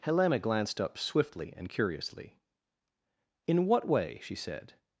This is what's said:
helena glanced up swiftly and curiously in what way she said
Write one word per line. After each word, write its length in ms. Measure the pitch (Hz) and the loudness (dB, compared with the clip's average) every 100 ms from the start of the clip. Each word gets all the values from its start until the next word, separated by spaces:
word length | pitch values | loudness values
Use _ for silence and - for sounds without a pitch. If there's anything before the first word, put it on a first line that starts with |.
helena 380 | - 165 185 127 | 2 4 4 2
glanced 420 | 110 107 104 - | 2 0 0 -2
up 160 | 95 - | -4 -4
swiftly 560 | - 156 143 - 80 | 0 0 0 -4 -10
and 140 | - 90 | -8 -6
curiously 720 | - 104 76 - - - _ _ _ _ _ _ _ _ _ _ _ - | 0 0 -2 -8 -12 -16 _ _ _ _ _ _ _ _ _ _ _ 0
in 180 | 170 | 2
what 220 | 185 233 233 | 4 2 4
way 320 | 135 82 - | 0 0 -8
she 140 | - | -10
said 380 | 98 - 76 - - _ _ | -8 -8 -8 -12 -20 _ _